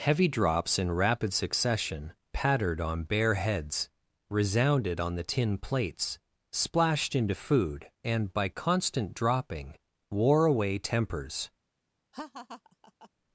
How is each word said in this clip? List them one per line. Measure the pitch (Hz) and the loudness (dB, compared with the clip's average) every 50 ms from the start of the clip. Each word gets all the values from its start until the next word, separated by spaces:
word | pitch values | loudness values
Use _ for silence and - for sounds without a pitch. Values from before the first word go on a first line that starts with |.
Heavy | - 143 151 156 185 | 2 2 2 4 2
drops | 165 131 117 101 82 80 85 - - - - | 2 2 2 2 4 4 2 0 0 0 0
in | 92 87 | 0 0
rapid | 85 87 95 107 120 - - 104 | 2 2 2 2 2 0 -2 -2
succession | - - 98 - - - - 123 113 104 - - - 73 73 80 - _ _ _ - | -2 -2 -2 -2 -2 0 0 0 0 -2 -2 -6 -6 -8 -8 -12 -14 _ _ _ -6
pattered | - - 139 139 123 107 90 82 80 | 0 2 2 2 2 2 0 0 0
on | 82 80 82 82 80 | -2 -2 -2 -4 -2
bare | - 104 107 113 113 104 | -2 0 0 2 2 0
heads, | 95 90 107 104 85 76 76 - - - - _ _ _ _ _ _ _ _ | 0 0 -2 -2 -2 -4 -4 -4 -6 -6 -6 _ _ _ _ _ _ _ _
resounded | 104 107 104 98 95 117 127 143 147 135 101 92 87 82 | 0 0 2 2 2 2 4 4 2 2 2 0 -2 0
on | 87 87 87 | -2 -2 -2
the | 87 85 - | -4 -4 -2
tin | - 131 120 107 101 95 | -2 0 0 0 0 -2
plates, | - - 135 131 113 82 - - - - - - _ _ _ _ _ _ | -2 -4 -2 -2 -2 -4 -4 -6 -6 -6 -6 -10 _ _ _ _ _ _
splashed | - - - - - 165 165 160 156 147 - - - | -4 -4 -4 0 2 2 2 2 2 0 -2 -2 0
into | 131 113 98 95 | 0 0 0 -2
food, | - - - 151 127 95 78 71 71 - - _ _ - | -4 0 2 2 2 4 0 -4 -8 -14 -18 _ _ -4
and, | 117 113 113 107 92 _ | -2 0 0 -2 -2 _
by | 104 98 95 | -2 -2 -2
constant | - - - 165 180 185 - - - 139 107 87 92 | -4 -4 -2 0 0 2 0 0 -2 -2 -4 -2 -4
dropping, | - 117 117 127 131 - _ - 76 69 69 78 - _ _ _ _ _ _ | 0 0 2 2 0 -2 _ -10 -10 -10 -12 -16 -18 _ _ _ _ _ _
wore | 101 101 110 135 147 156 160 | -2 2 4 4 6 6 4
away | 160 143 113 104 98 98 101 | 4 4 2 2 0 -2 -2
tempers. | - - - 117 113 - - 76 67 69 - - - - _ _ _ _ _ _ _ _ _ _ _ _ _ - 302 294 _ 262 254 _ 240 220 _ - _ _ _ - _ _ 233 - _ _ _ _ | -2 -2 0 0 0 0 -2 -6 -6 -8 -8 -8 -8 -10 _ _ _ _ _ _ _ _ _ _ _ _ _ -14 -14 -12 _ -16 -16 _ -18 -20 _ -20 _ _ _ -20 _ _ -20 -20 _ _ _ _